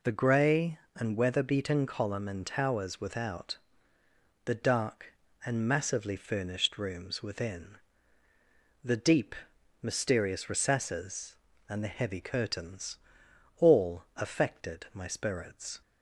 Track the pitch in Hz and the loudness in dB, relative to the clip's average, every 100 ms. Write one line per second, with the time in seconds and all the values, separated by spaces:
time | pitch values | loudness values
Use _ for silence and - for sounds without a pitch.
0 | - 107 131 135 151 156 170 156 _ - | -2 2 4 6 6 4 0 -6 _ -4
1 | 113 104 123 135 131 139 135 147 135 - | -2 2 2 2 2 0 2 2 2 0
2 | 107 101 101 98 90 - 135 113 95 - | -2 -2 -4 -6 -4 -2 0 0 -4 -6
3 | 98 117 117 87 - - _ _ _ _ | -6 -4 -6 -6 -10 -14 _ _ _ _
4 | _ _ _ _ - 113 135 120 107 - | _ _ _ _ -4 0 2 2 0 -8
5 | - _ _ _ - 117 113 143 - 123 | -20 _ _ _ -4 0 2 0 0 -2
6 | 101 95 - 104 90 92 - - 98 90 | -2 -8 -4 -4 -4 -2 -4 -2 -6 -6
7 | 90 - 107 - 120 87 87 - _ _ | -10 -8 -8 -6 -6 -6 -14 -20 _ _
8 | _ _ _ _ _ _ _ _ 123 120 | _ _ _ _ _ _ _ _ -2 2
9 | - 160 - - - _ _ _ 117 - | 6 4 4 -12 -16 _ _ _ -6 -4
10 | - 123 101 92 - - - 135 - 85 | 2 2 2 -2 -4 -2 2 0 0 -6
11 | 98 - - - _ _ - 104 104 - | -8 -12 -14 -20 _ _ -8 -6 -6 -4
12 | 113 92 - 127 110 - 85 95 - - | -4 -4 -4 -2 -2 -4 -8 -12 -12 -12
13 | _ _ - _ _ _ 170 127 90 87 | _ _ -20 _ _ _ 8 8 6 -6
14 | - - 104 - 151 - - 80 - 98 | -14 -8 -8 0 -2 -2 -12 -10 -12 -10
15 | 90 - 110 90 87 - - - _ _ | -10 -6 -4 -4 -8 -14 -14 -14 _ _